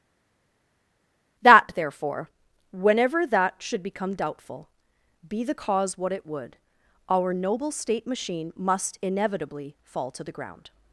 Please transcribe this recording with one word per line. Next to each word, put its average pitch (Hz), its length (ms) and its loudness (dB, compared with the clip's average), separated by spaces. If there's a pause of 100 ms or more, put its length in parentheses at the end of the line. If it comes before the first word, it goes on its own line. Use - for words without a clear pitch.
(1400)
That, 240 340 10
therefore, 151 540 -6 (420)
whenever 233 540 2
that 190 340 2
should 208 220 -6
become 190 320 -6
doubtful, 151 540 -8 (600)
be 208 160 -4
the 262 120 -4
cause 190 420 -2
what 185 160 -4
it 190 120 -8
would, 147 320 -10 (520)
our 185 240 2
noble 214 380 -2
state - 360 -4
machine 175 480 -8
must 190 460 -2
inevitably 180 800 -4
fall 135 300 -8
to 160 120 -14
the 156 80 -12
ground." 104 380 -14 (220)